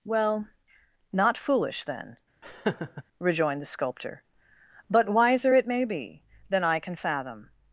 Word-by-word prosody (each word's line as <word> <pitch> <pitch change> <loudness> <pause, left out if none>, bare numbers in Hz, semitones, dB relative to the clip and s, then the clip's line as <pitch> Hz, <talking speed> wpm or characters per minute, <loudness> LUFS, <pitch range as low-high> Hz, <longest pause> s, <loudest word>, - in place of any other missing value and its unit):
"Well, 215 -1 0 0.7
not - - +3
foolish, 280 -3 -1
then," - - -10 1.0
rejoined 160 -5 +1
the 145 - 0
sculptor, 125 - -4 0.7
"but 230 -2 +5
wiser, 245 +4 +5
it 255 -2 +5
may 245 +1 0
be, 215 -5 -8 0.2
than 190 -2 +1
I 165 -1 +3
can 175 +2 -9
fathom. 130 -9 -5
205 Hz, 125 wpm, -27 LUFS, 160-235 Hz, 1.0 s, but